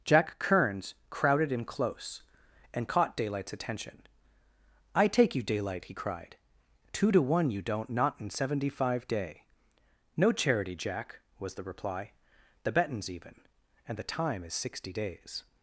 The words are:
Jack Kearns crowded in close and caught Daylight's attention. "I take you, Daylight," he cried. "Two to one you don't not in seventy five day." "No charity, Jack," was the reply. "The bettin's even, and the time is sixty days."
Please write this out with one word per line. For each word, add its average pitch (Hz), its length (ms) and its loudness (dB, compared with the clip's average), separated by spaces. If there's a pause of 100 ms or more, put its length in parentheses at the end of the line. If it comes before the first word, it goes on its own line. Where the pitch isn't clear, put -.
Jack - 360 4
Kearns 110 560 2 (140)
crowded 147 420 2
in 117 140 -2
close - 580 -6 (500)
and 120 140 -4
caught - 300 2
Daylight's 101 360 -4
attention. - 540 -10 (880)
"I 202 120 6
take 226 280 6
you, 123 80 0
Daylight," 101 420 -2
he - 80 -16
cried. 85 440 -8 (540)
"Two 214 200 2
to 185 100 8
one 143 300 2
you 98 100 -2
don't 107 280 -2
not 127 300 0
in 104 100 -8
seventy 139 400 -2
five 123 380 -2
day." 95 380 -4 (720)
"No 208 140 4
charity, 101 440 0
Jack," 98 440 -6 (200)
was 95 160 -6
the 98 80 -8
reply. 95 480 -6 (520)
"The 113 80 0
bettin's 135 380 0
even, - 320 -12 (460)
and 113 100 -6
the 101 60 -8
time 139 400 -4
is 82 100 -10
sixty - 400 -8
days." 92 500 -8 (200)